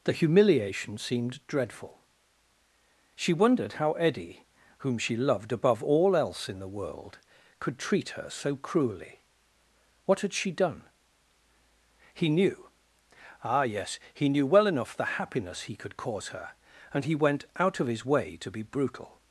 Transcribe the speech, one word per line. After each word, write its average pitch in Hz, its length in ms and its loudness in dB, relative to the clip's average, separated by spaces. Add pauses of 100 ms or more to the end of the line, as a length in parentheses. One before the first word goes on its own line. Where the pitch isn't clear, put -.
The 143 100 2
humiliation 147 840 4
seemed 123 480 -4
dreadful. - 540 -6 (1160)
She - 180 0
wondered 180 400 4
how 151 200 0
Eddie, 127 540 -2 (320)
whom 127 180 -2
she 113 180 -2
loved 113 360 0
above 120 320 2
all 165 340 4
else 113 320 -2
in 98 80 -8
the 95 140 -10
world, 98 480 -10 (400)
could - 180 -4
treat - 320 -2
her 76 220 -10
so 143 240 -4
cruelly. 113 640 -2 (880)
What 190 160 2
had 196 120 -4
she - 180 -4
done? 156 380 -2 (1200)
He 170 160 0
knew 165 380 2 (760)
ah, 127 200 2
yes, 101 360 -4 (120)
he 143 180 0
knew 139 180 2
well 196 180 8
enough 143 320 -2
the - 240 -4
happiness 101 420 -6
he 113 120 -10
could - 220 -14
cause 113 320 -6
her - 240 -12 (400)
and 143 120 -2
he 156 100 0
went 143 300 2 (120)
out 143 220 2
of 151 80 0
his 117 160 -2
way 110 340 0
to - 120 -10
be 110 140 -8
brutal. - 560 -4 (100)